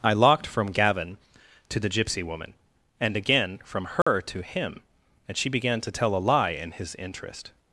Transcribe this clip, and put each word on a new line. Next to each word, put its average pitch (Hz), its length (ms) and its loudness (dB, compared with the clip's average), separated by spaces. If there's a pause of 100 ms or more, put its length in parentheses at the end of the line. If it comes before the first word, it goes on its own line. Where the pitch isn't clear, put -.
I 110 100 6
locked 123 340 6
from 101 240 -2
Gavin 92 460 2 (520)
to - 100 -2
the 104 100 -2
gypsy 98 340 -2
woman, 82 300 -8 (460)
and 107 160 0
again 104 480 2
from 95 220 -6
her 104 360 2
to - 200 -10
him, 123 400 -8 (460)
and 98 100 -8
she - 120 -2
began 120 340 0
to - 80 -6
tell 104 240 0
a 95 40 2
lie 110 320 2
in 82 220 -6
his - 240 -10
interest. - 560 -12 (200)